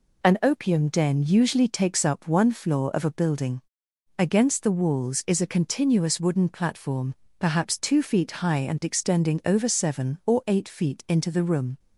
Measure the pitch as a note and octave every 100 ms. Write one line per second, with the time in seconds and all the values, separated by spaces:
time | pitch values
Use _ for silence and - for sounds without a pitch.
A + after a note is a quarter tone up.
0 | _ _ F3+ F#3+ C4 D4+ G3 E3 D3+ E3+
1 | D3 C#3 D3 G3+ B3 B3+ B3 - F#3+ -
2 | E3+ - - E3 A3+ A3+ F3 C#3 C3+ E3
3 | D#3 - E3 C#3+ C3 B2+ _ _ _ _
4 | _ - E3+ G3 C4+ - A3 F3+ F3 C3+
5 | B2 C3+ - E3+ F3+ F3+ E3 - C#4 A3+
6 | E3 - F3 F#3 F3 - E3 - - C3
7 | C3 - - _ F3 D#3+ D#3+ - - D4
8 | - G3+ D#3+ - F3+ D3 C3+ D#3+ E3 -
9 | - F3 D#3+ D#3 - G#3 A#3 - E3 C3+
10 | C3 D3 - A#3+ - G3 - - D#3 C3
11 | - E3+ E3+ E3 F3 D#3 B2+ C3 _